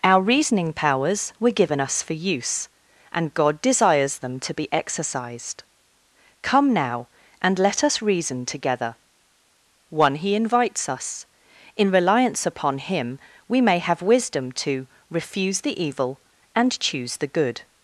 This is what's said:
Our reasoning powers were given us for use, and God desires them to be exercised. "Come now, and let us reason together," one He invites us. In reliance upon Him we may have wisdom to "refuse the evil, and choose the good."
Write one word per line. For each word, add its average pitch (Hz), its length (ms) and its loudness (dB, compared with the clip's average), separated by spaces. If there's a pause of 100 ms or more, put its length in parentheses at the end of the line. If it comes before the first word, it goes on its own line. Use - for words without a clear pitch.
Our 190 180 6
reasoning 202 520 2
powers 147 640 0
were 240 120 2
given 151 280 2
us 135 220 -4
for - 120 -8
use, 160 560 -4 (420)
and 165 240 -2
God 151 260 2
desires 170 600 2
them 127 200 -8
to - 140 -8
be 156 180 -4
exercised. 123 920 -6 (800)
"Come 277 300 4
now, 123 360 -2 (340)
and 185 160 2
let 196 260 2
us - 160 0
reason 170 460 -2
together," 123 500 -4 (920)
one 147 260 4
He 196 180 -2
invites 226 540 0
us. - 380 -8 (500)
In 202 140 4
reliance 196 560 2
upon 143 320 -2
Him 135 400 -4 (280)
we 247 140 2
may 202 180 4
have 170 220 -2
wisdom 180 520 0
to 131 360 -4 (220)
"refuse 190 500 -4
the - 180 -6
evil, 139 440 -4 (340)
and 247 240 2
choose 123 380 -6
the 147 100 -4
good." 135 340 -2 (220)